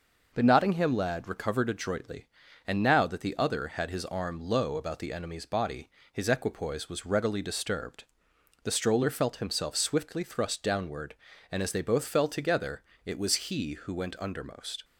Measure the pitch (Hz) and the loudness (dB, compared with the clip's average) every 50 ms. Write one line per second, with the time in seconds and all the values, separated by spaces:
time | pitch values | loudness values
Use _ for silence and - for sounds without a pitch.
0 | _ _ _ _ _ _ _ - 117 123 123 - 185 202 180 165 175 156 127 107 | _ _ _ _ _ _ _ 6 8 8 8 8 6 4 2 2 2 2 4 2
1 | 92 87 85 85 - - 92 - - 113 104 127 123 117 107 - - 98 90 - | 2 0 -2 -4 -4 -6 -8 -2 -2 0 2 2 0 0 -2 -4 -2 -4 -4 -4
2 | - - - - - _ _ - - - - - _ - 98 98 104 127 151 147 | -4 -8 -12 -12 -12 _ _ -20 -20 -20 -20 -12 _ 0 2 4 6 6 6 6
3 | 98 80 - 87 - 98 - - 131 151 - 76 69 80 - - 82 85 90 90 | 4 2 0 -2 -4 -4 0 0 0 0 0 -2 -4 -6 -4 -4 -4 -2 -4 -6
4 | 82 - - 92 90 87 85 82 82 90 110 131 117 - - 80 78 85 78 - | -6 -4 -4 -4 -4 -4 -4 -6 -2 0 0 2 2 0 -2 -4 -4 -4 -6 -6
5 | 87 71 64 87 85 82 85 82 - _ 101 110 117 87 67 62 - _ _ _ | -6 -6 -6 -6 -6 -8 -10 -10 -8 _ -2 -2 -2 -2 -6 -10 -12 _ _ _
6 | - _ _ - 95 104 131 135 - 107 - - 90 78 73 76 - - 87 - | -20 _ _ -2 2 2 2 2 0 -4 -4 -2 -6 -4 -4 -6 -6 -8 -10 -10
7 | - 82 98 104 110 110 104 101 95 90 - - - - 101 80 - 64 - - | -2 2 2 2 2 2 0 0 -4 -4 -4 -4 -2 -2 -2 -4 -4 -10 -14 -16
8 | - _ _ _ _ _ _ _ _ _ _ _ _ - - - - 113 110 120 | -20 _ _ _ _ _ _ _ _ _ _ _ _ -2 -2 2 4 4 4 6
9 | 131 120 - - 135 120 - - 110 95 - - - 76 - - - - - 160 | 4 2 2 2 0 0 0 -4 -6 -4 -2 -2 -4 -2 0 0 0 2 2 0
10 | 156 - - 165 180 - - - 110 - - - - 107 98 101 92 80 71 73 | 0 0 -6 -6 -6 -4 -2 -2 0 0 -2 -2 0 0 0 0 -2 -4 -6 -8
11 | 78 - - _ - - - - - _ - 95 95 90 - 98 80 - 113 143 | -8 -10 -12 _ -20 -20 -20 -20 -12 _ -2 -2 -2 0 -2 -2 2 2 2 2
12 | 143 - - 156 147 151 - 156 147 165 175 - - 67 71 - _ _ _ _ | 2 2 4 4 4 4 0 -2 0 2 0 2 0 -4 -8 -10 _ _ _ _
13 | _ - 85 - 101 95 - - - - 190 151 90 76 73 - - - 92 87 | _ -8 -4 -2 0 0 0 0 0 -4 -2 -2 -2 -2 -4 -8 -8 -6 -4 -4
14 | 92 90 - - 98 98 90 - - 67 - - - - - - - _ _ | -4 -4 -4 -6 -6 -6 -6 -6 -8 -10 -12 -12 -10 -10 -10 -10 -12 _ _